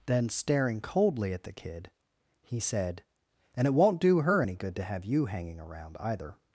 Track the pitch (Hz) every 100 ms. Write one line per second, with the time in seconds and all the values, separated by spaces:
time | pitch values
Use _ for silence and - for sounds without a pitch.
0 | - 123 117 - - 143 131 110 - 185
1 | 208 131 98 90 - - - 85 - _
2 | _ _ _ _ _ 120 - 110 90 87
3 | _ _ _ _ _ - 135 135 202 175
4 | 185 180 151 196 107 92 98 90 92 95
5 | 98 143 127 90 85 82 80 82 80 80
6 | 110 107 76 - _